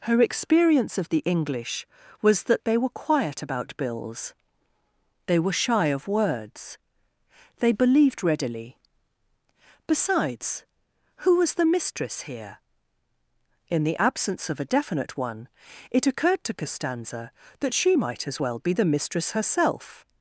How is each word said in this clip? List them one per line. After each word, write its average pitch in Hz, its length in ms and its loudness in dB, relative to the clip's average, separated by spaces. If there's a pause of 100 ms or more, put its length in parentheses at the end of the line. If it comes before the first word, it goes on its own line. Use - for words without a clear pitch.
Her 233 140 2
experience 311 760 4
of 175 120 -4
the 160 120 0
English 151 640 -2 (380)
was 214 200 4
that - 220 0
they 226 100 2
were 240 300 -2
quiet 240 380 0
about 131 340 -6
bills. 117 560 -6 (920)
They 175 100 2
were 170 160 2
shy 208 340 0
of 139 200 -2
words. 175 720 -4 (800)
They 233 140 2
believed 254 520 4
readily. 123 560 -2 (1040)
Besides, 233 800 -2 (520)
who 349 200 4
was 349 160 2
the 330 140 2
mistress - 540 -2
here? 110 360 -12 (1080)
In 165 160 0
the 156 140 0
absence - 520 -2
of 147 100 -4
a 135 120 -4
definite 220 460 -2
one, 117 320 -6 (420)
it 254 160 2
occurred 359 380 0
to 214 80 -6
Costanza 120 760 -8 (280)
that 262 140 -2
she 370 220 2
might 147 320 -2
as 139 140 -8
well 120 220 -2
be 180 140 -2
the 202 120 2
mistress 160 460 0
herself. - 720 -2 (160)